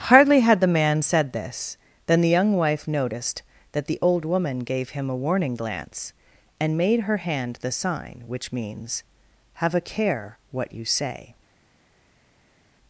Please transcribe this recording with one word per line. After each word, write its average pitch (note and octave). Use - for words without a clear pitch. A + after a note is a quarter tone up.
Hardly C#4
had A3+
the F#3+
man D#3
said D3+
this -
than E3
the E3+
young F#3+
wife D#3
noticed B2+
that D3
the D#3
old F3
woman D#3+
gave B2+
him C3+
a C3
warning C#3+
glance, G#2+
and D#3
made G#3
her G#3
hand C#3
the B2+
sign A#2+
which B2
means, A2+
Have E3
a F3
care B2+
what B2+
you A2+
say. -